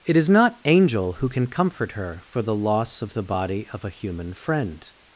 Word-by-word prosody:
It 170 -1 +3
is 165 +3 +5
not 235 +3 +6
angel 135 - +4
who 130 +7 -3
can 125 -1 -1
comfort 145 -2 -2
her 90 -4 -9
for 120 - -4
the 110 -1 -2
loss 105 +2 0
of 105 -2 -8
the 110 - -3
body 95 +1 -4
of - - -10
a 100 - -6
human 90 -2 -9
Friend. 100 - -4
110 Hz, 210 wpm, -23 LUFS, 95-150 Hz, -, not